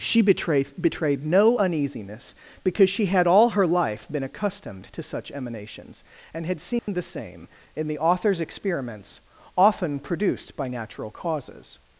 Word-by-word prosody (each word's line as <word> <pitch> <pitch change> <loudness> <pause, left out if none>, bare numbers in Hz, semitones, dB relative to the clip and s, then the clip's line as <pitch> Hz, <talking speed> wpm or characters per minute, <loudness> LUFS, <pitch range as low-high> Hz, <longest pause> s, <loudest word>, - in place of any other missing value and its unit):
She 230 0 +5
betrayed 150 -8 +2
betrayed 150 -5 0
no 205 +9 +5
uneasiness, 140 - -2 0.3
because 190 +1 +5
she 205 +2 +1
had 180 -2 +3
all 210 +7 +7
her 200 -5 +2
life 170 -11 0
been 145 -1 -4
accustomed 135 - -6
to - - -8
such - - -7
emanations, 115 -6 -10 0.3
and 165 0 -6
had 180 -2 -3
seen 225 +4 -3
the 180 -1 -2
same, - - -9 0.3
in 155 0 -3
the 150 0 -3
author's 175 +3 +2
experiments, 135 - -5 0.3
often 180 -7 +3
produced 175 +7 -2
by 130 - -4
natural 115 -3 -8
causes. 155 +3 -7
165 Hz, 150 wpm, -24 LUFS, 140-195 Hz, 0.3 s, all